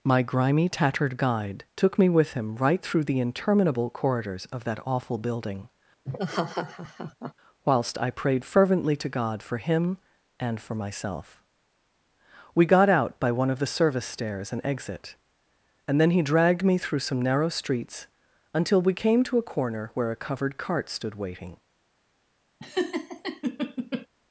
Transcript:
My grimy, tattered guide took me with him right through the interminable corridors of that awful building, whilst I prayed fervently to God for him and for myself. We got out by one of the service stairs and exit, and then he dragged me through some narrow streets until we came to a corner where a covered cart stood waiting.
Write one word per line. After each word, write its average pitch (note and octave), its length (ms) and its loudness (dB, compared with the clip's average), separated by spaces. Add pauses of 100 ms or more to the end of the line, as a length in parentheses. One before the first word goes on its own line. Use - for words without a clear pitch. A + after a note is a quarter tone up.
My B2+ 200 4
grimy, C3+ 440 2
tattered C3+ 480 0
guide A2 500 -2 (100)
took - 240 2
me F#3 100 6
with D#3+ 240 4
him A2 220 -4
right C3+ 260 2
through - 220 0
the C#3 160 0
interminable B2+ 720 2
corridors A2 560 -2
of B2 160 -8
that A2 220 -4
awful B2+ 320 -2
building, A2 500 -4 (2000)
whilst B2+ 320 0
I B2 140 -2
prayed C3 340 -2
fervently F#3 520 2
to C#3+ 120 -6
God A2+ 340 -4
for - 140 -6
him E3+ 400 0 (420)
and A#2 220 -4
for - 120 -10
myself. G2+ 720 -8 (1120)
We E3+ 100 8
got F#3 240 6
out D3+ 300 2
by B2 140 2
one B2+ 160 2
of B2+ 100 -2
the C#3 80 0
service C#3 380 0
stairs G2+ 480 -6
and A#2 120 -6
exit, - 520 -6 (720)
and C#3+ 100 2
then D#3+ 120 6
he F3 100 4
dragged E3 420 2
me F#3 140 4
through D#3 220 -2
some C3 240 -2
narrow C3+ 260 2
streets - 580 -6 (460)
until F3 300 2
we F#3 100 2
came A3+ 320 2
to B3 140 0
a A3+ 100 -2
corner A2+ 460 -4
where A#2 160 -2
a A#2 60 -4
covered C#3 420 -4
cart D#3 320 -4
stood G#2+ 240 -8
waiting. F2+ 460 -10 (2750)